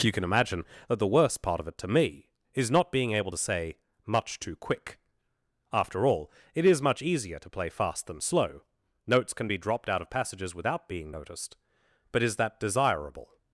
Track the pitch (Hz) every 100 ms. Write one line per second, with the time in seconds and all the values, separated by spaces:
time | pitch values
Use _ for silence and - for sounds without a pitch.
0 | - 101 90 110 123 87 - - - 117
1 | 101 131 143 - 98 85 80 - 92 135
2 | 135 - _ _ _ - 117 160 196 135
3 | 123 107 95 90 - 90 82 - _ _
4 | - 110 - - - 80 - 139 - -
5 | _ _ _ _ _ _ _ 110 95 92
6 | 135 82 76 - _ 160 180 160 139 127
7 | 151 165 98 76 - 98 85 - 95 -
8 | - 78 - 170 95 76 _ _ _ _
9 | - 123 - - 113 98 104 117 - 92
10 | 85 131 127 95 92 87 98 165 - 90
11 | 78 78 73 - - - _ _ _ _
12 | _ 120 117 107 110 _ 107 107 135 85
13 | 73 - - _ _